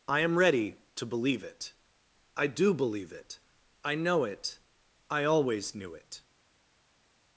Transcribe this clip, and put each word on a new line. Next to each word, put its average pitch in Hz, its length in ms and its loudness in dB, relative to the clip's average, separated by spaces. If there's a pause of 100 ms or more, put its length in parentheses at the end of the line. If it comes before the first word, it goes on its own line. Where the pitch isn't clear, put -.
I 147 140 2
am 170 160 4
ready 131 400 4 (180)
to - 100 -6
believe 117 380 -2
it. - 300 -16 (640)
I 147 100 0
do 170 260 2
believe 107 380 -4
it. - 280 -16 (440)
I 147 120 -2
know 165 280 2
it. - 360 -6 (520)
I 147 140 0
always 131 500 0
knew 92 180 -12
it. - 280 -18 (1160)